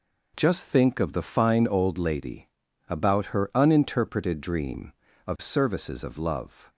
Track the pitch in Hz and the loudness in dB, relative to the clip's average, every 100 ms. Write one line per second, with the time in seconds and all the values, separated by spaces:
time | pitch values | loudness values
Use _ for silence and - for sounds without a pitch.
0 | _ _ _ - 156 180 - 135 127 - | _ _ _ 0 0 0 0 4 4 2
1 | 85 87 - - 113 113 117 98 95 85 | -2 -2 -4 0 2 4 2 2 0 0
2 | 85 76 64 53 _ _ _ _ _ 82 | -2 -2 -6 -12 _ _ _ _ _ -2
3 | 101 101 101 104 98 127 147 156 139 - | 2 0 0 -4 0 4 6 6 4 -2
4 | 110 110 90 80 80 85 69 58 - _ | -2 -2 -2 -4 -2 -2 -4 -6 -12 _
5 | _ _ - 87 - 143 135 90 - 62 | _ _ -8 -6 -4 -2 0 -2 -6 -8
6 | 67 65 82 71 58 _ - | -8 -4 -4 -4 -8 _ -20